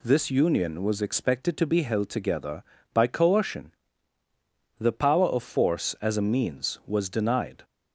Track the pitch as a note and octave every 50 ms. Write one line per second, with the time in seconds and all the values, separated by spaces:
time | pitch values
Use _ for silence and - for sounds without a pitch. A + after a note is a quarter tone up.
0 | - A2+ C3 D#3+ - - C3+ C3 D3+ F3 D#3 G#2 F2+ E2 D#2 E2 F#2+ G#2 G#2 G2+
1 | G#2 G2+ - - _ C3 B2+ B2+ - F3 D#3+ - E3+ C#3+ D#3+ F3 D3+ A#2 A#2 G#2
2 | G#2 - - A#2 G2 G2 F2 D2+ C#2 D2 D2+ F2+ - _ - _ _ _ _ A#2
3 | A#2 B2 - - E3+ E3+ F#3+ G#3+ G3+ - - - C2 D#2+ _ _ _ _ _ _
4 | _ _ _ _ _ _ _ _ _ _ _ _ _ _ _ _ A2 A#2 G#2+ _
5 | - C#3+ D3+ F3 F#3+ - - B2 - - - C#3 A2 F2+ E2+ F2 - - - _
6 | G#2 A2 G#2+ G#2+ G#2 G#2 A#2 C3 B2 E2+ C#2 C2 - - - - _ - G#2 G#2
7 | G2 F#2+ - A2+ G#2 A2+ B2 B2+ F2 B1+ C2 - - _ _ _ _ _